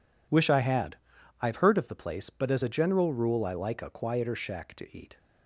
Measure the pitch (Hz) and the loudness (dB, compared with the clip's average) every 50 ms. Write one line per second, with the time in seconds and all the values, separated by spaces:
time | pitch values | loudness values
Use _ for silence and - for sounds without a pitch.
0 | _ _ _ _ _ _ 151 160 156 - 147 135 120 131 131 127 98 82 - _ | _ _ _ _ _ _ 2 4 6 6 4 4 4 2 0 0 -2 -4 -8 _
1 | _ _ - - - - _ _ - 117 113 - - 196 226 196 - - - - | _ _ -20 -20 -20 -20 _ _ -4 -4 0 4 4 4 4 4 0 -4 -12 -10
2 | - 85 80 95 - - _ _ 135 123 135 127 131 117 - 151 160 180 196 190 | -8 -6 -6 -4 -6 -8 _ _ 0 0 2 0 0 0 0 0 0 2 2 2
3 | 175 170 139 117 117 117 117 117 107 90 92 87 95 110 120 - 131 - _ - | 2 0 0 0 0 2 2 0 0 -2 -2 -4 -4 -4 -4 -6 -10 -12 _ -6
4 | 120 113 120 123 117 117 117 - - - 98 85 - - - - - - - - | -4 -2 -2 -2 -2 -2 -4 -6 -6 -8 -8 -8 -10 -12 -14 -16 -16 -14 -14 -16
5 | - - - _ _ _ _ _ _ | -16 -18 -20 _ _ _ _ _ _